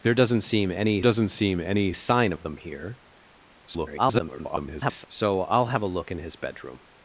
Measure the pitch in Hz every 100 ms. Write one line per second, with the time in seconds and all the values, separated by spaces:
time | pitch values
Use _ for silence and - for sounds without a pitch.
0 | 117 120 120 117 - 110 98 90 107 104
1 | 120 113 104 - 101 90 85 101 98 85
2 | - 120 113 80 82 73 85 71 85 123
3 | - - - - - - - 85 78 -
4 | 127 101 80 71 - 73 69 76 139 -
5 | - - 107 95 90 120 120 123 101 90
6 | - 85 82 - 65 - 67 64 - -